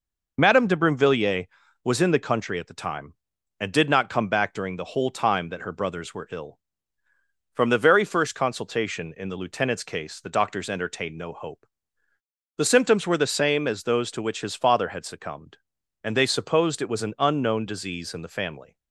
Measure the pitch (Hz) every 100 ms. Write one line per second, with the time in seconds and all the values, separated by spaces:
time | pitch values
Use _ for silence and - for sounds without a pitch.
0 | _ _ _ - 175 247 226 170 165 135
1 | 139 131 101 92 90 _ _ _ 123 117
2 | 180 156 - 113 - 90 82 85 90 76
3 | 73 _ _ _ _ _ 101 131 151 139
4 | 120 123 104 104 101 - 95 90 87 139
5 | 131 - 117 98 82 87 90 87 98 87
6 | 82 95 - 87 73 _ _ _ _ _
7 | _ _ _ _ _ - 120 120 143 196
8 | 202 175 156 - 131 - 107 117 107 -
9 | 82 - 95 92 92 - 131 113 - 87
10 | 78 - 92 107 104 101 90 95 90 -
11 | 85 80 85 - 80 71 _ _ _ _
12 | _ _ _ _ _ - 147 247 247 214
13 | 175 170 139 - 147 147 143 104 - 120
14 | 120 - 110 - 107 - 123 120 87 87
15 | - - - 73 82 - _ _ _ _
16 | 110 113 135 - - 160 170 147 117 110
17 | 110 107 143 151 117 110 107 101 95 87
18 | 82 87 82 - 92 71 67 _ _